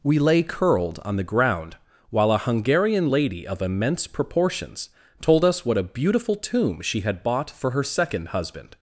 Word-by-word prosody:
We 145 +1 +3
lay 160 +3 +5
curled 90 - 0
on 105 0 -3
the 95 - -1
ground 90 -5 0 0.3
while 110 -1 +3
a 110 - +4
Hungarian 145 - +2
lady 135 -11 0
of 95 +1 -7
immense 100 - -1
proportions 175 +5 -3 0.3
told 160 +1 +5
us 180 -4 +3
what 115 -3 +1
a 95 - +1
beautiful 205 - 0
tomb 230 +2 -2
she 110 - -2
had 100 -4 -3
bought 125 +5 -2
for 130 -2 -4
her 140 +1 0
second 140 - -2
husband. 85 -4 -7
130 Hz, 175 wpm, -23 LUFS, -, 0.3 s, lay